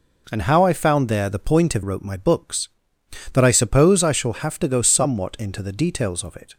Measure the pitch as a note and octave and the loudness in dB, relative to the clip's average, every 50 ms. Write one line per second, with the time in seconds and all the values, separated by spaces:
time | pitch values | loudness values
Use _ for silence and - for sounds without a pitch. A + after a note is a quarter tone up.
0 | _ _ _ _ _ - A#2+ G#2+ G2 G2+ D3+ E3+ F#3+ F#3 E3 - - D#3 D3 D3 | _ _ _ _ _ -8 -6 -4 0 2 4 4 4 2 2 0 0 2 2 2
1 | C3+ A2 A2+ G#2 G2+ G2+ G#2 F#2+ - - D#3 E3 E3+ D3+ - A2 F#2+ G2 F#2+ - | 0 0 0 0 0 -2 -4 -4 -2 2 2 2 2 2 -2 -4 -4 -4 -8 -8
2 | - G2+ G2 F#2+ - E3+ E3 - _ - - - - - _ _ _ _ _ _ | -8 -10 -10 -2 0 0 0 0 _ -10 -8 -8 -8 -10 _ _ _ _ _ _
3 | _ _ - - - - - C3 B2+ B2+ A#2+ - B2 G#2+ - C3+ D3+ F3+ G3+ F3 | _ _ -18 -16 -16 -2 2 4 4 4 4 4 0 2 4 6 6 6 6 4
4 | F3+ D#3+ C#3+ - - A#2+ G#2+ - - D3+ - - F3+ C#3 B2+ B2 A2+ - - - | 2 0 -2 -2 -4 -4 -6 -4 -8 -8 -6 -4 -4 -2 -2 0 2 2 2 2
5 | C#3 D3 B2+ G2+ F#2 - - - A2+ G2 F#2 - F#2+ G2 G2 G2+ D3+ F3 - - | 2 0 0 -2 -4 -6 -8 -8 -10 -8 -8 -8 -8 -8 -4 -2 -4 -4 -2 -2
6 | B2 G2 F2+ - - D#2+ - - - - - | -4 -4 -4 -6 -10 -12 -14 -16 -20 -20 -20